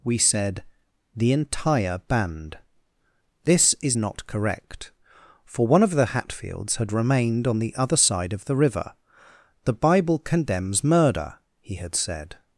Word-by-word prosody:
We 120 0 -1
said 100 -3 +2 0.5
"the 115 +3 +1
entire 140 - -1
band." 85 - -5 0.9
This 170 +2 +6
is 135 -5 +1
not 105 -3 -5
correct. 105 -1 -7 0.5
For 120 - -2
one 170 - +6
of 225 - +4
the 135 - +1
Hatfields 105 +5 -5
had 110 -4 -5
remained 120 +1 0
on 115 -3 0
the 115 0 -5
other 130 +5 -1
side 90 -7 +4
of 105 - -8
the 140 - -3
river. 140 -4 0 0.7
"The 130 - 0
Bible 165 - +2
condemns 100 - -2
murder," 145 - +2 0.2
he 100 - -12
had 90 -1 -6
said. 75 -4 -4
115 Hz, 145 wpm, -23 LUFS, 100-145 Hz, 0.9 s, This